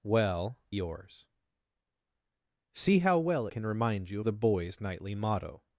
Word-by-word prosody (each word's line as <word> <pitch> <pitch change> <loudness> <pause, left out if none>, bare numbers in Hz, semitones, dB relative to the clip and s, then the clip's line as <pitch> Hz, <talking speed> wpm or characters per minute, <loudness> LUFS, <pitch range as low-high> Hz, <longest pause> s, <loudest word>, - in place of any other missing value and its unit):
"Well, 105 0 +1
yours. 95 0 -7 1.5
See 190 0 +5
how 180 -1 +5
well 165 -8 +1
can 110 -2 -6
remind 110 -4 -1
you 100 +1 -5
the 115 - +2
boys' 100 -4 0
knightly 100 0 -6
motto. 105 -1 -3
105 Hz, 125 wpm, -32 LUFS, 95-115 Hz, 1.5 s, See